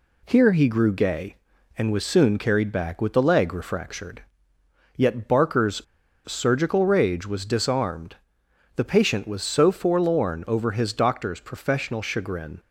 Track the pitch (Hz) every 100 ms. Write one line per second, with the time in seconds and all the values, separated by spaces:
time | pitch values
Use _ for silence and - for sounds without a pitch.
0 | _ _ - 240 240 175 135 110 113 95
1 | 95 82 98 - _ _ _ - 110 104
2 | - 185 127 104 - 104 107 98 85 92
3 | 107 127 139 175 87 87 - 90 80 -
4 | 85 - - _ _ _ _ _ _ -
5 | 123 113 - 123 156 131 107 - - _
6 | _ _ - - 120 131 160 190 190 196
7 | 107 87 101 98 101 117 - 131 104 82
8 | 82 - _ _ _ _ _ - 170 196
9 | 214 104 107 101 - - 165 190 175 175
10 | 170 165 98 82 98 113 113 107 110 -
11 | 120 - 98 85 - - - 139 - 113
12 | 101 117 95 90 78 90 _